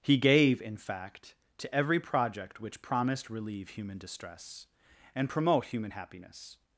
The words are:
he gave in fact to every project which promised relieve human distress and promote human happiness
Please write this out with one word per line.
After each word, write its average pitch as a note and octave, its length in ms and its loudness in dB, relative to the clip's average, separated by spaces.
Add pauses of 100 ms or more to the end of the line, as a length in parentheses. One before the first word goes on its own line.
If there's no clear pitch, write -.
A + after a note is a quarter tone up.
he C#3 160 6
gave C3+ 440 6
in G#2+ 160 -8
fact - 580 -10 (240)
to - 140 -8
every D3 260 2
project A2 600 -2
which A2 220 -10
promised B2+ 480 -2
relieve G#2+ 400 -8
human G2 300 -8
distress - 680 -14 (480)
and C3 160 -2
promote D#3 360 2
human A2 260 -6
happiness F#2 680 -14 (200)